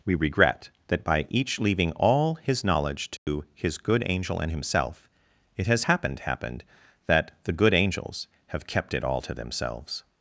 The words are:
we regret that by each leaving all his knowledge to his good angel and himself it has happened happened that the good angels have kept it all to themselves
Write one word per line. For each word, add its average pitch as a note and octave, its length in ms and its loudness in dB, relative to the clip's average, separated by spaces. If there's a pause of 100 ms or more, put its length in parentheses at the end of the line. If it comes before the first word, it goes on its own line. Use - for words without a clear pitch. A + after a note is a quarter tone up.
we F#2+ 100 4
regret D2+ 540 2 (180)
that - 160 0
by D#2 260 2
each - 300 -2
leaving F#2 340 2
all D3 420 2
his C3+ 280 -4
knowledge D2+ 480 0
to D2 420 -6
his E2 240 -4
good A2+ 300 0
angel F2+ 320 -2
and D#2+ 100 -2
himself D2+ 580 -2 (500)
it F#2+ 100 -2
has A2+ 160 2
happened C#2+ 380 -2
happened B1 440 -6 (440)
that D#2+ 240 4 (140)
the F2+ 80 -2
good G2+ 200 4
angels - 540 0 (220)
have - 180 -6
kept - 260 -2
it C2 100 -2
all B1+ 200 -2
to - 100 -8
themselves A#1 720 -8 (180)